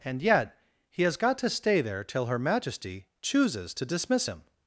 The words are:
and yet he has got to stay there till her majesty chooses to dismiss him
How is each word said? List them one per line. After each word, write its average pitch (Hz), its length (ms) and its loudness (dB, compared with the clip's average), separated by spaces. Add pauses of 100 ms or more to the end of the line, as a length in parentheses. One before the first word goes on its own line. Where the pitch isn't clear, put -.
and 131 180 -6
yet 170 360 2 (320)
he - 140 0
has 175 140 2
got 254 220 2
to 240 100 0
stay 202 320 2
there 101 220 -4
till 127 220 -2
her 120 140 0
majesty 120 680 -4 (140)
chooses 139 520 0
to - 120 -4
dismiss 131 420 0
him 85 180 -8 (220)